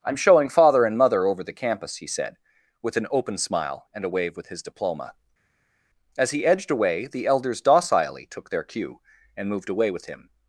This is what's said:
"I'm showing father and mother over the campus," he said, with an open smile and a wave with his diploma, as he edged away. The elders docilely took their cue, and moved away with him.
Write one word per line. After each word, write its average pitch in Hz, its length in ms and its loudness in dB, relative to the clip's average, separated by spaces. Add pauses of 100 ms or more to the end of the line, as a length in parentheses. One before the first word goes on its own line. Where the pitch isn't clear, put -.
"I'm 139 120 -4
showing 151 340 6
father 143 340 6
and 110 140 0
mother 113 300 4
over 92 160 -2
the 85 100 -10
campus," 110 440 -6
he 80 100 -14
said, - 300 -6 (440)
with 220 160 -4
an 110 140 -2
open 123 260 -4
smile 76 560 -6
and 104 100 -8
a 92 60 -4
wave 87 260 -4
with - 140 -14
his 90 140 -14
diploma, 80 500 -8 (1040)
as 131 140 0
he 147 160 -4
edged 190 240 0
away. 104 380 0
The 120 180 -6
elders 127 340 0
docilely 87 640 2
took - 240 -18
their 85 120 -4
cue, 85 380 -8 (360)
and 101 120 -8
moved 101 200 -6
away 104 220 0
with 87 140 -8
him. - 260 -16 (180)